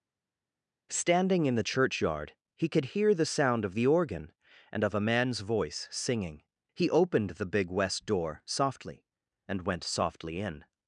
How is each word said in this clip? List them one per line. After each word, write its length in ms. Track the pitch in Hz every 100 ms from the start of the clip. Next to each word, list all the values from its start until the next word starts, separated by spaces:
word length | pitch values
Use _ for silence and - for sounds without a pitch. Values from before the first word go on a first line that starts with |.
| _ _ _ _ _ _ _ _ _
Standing 540 | - - 175 185 185 143
in 80 |
the 80 | 117
churchyard, 720 | 104 131 131 - 95 78 76 _ _ _
he 120 | 160
could 300 | 165 131 202
hear 160 | 214
the 140 | 180 156
sound 400 | - 135 120 104
of 80 |
the 120 | 98 123
organ 460 | 165 151 82 78 _ _ - _
and 100 | 110
of 120 | 104
a 100 | 104
man's 360 | 107 117 127 110
voice 460 | 98 113 76 - -
singing. 520 | - - 117 90 76 _ _ _
He 140 | - -
opened 400 | 151 180 135 98
the 140 | 82
big 240 | 95 101 87
west 380 | 90 95 - -
door 340 | 98 82 76 -
softly 580 | - 139 - 90 - _ _ _ _ -
and 200 | 98 87
went 180 | 87
softly 560 | - - 87 - 82 82
in. 240 | 104 73 - _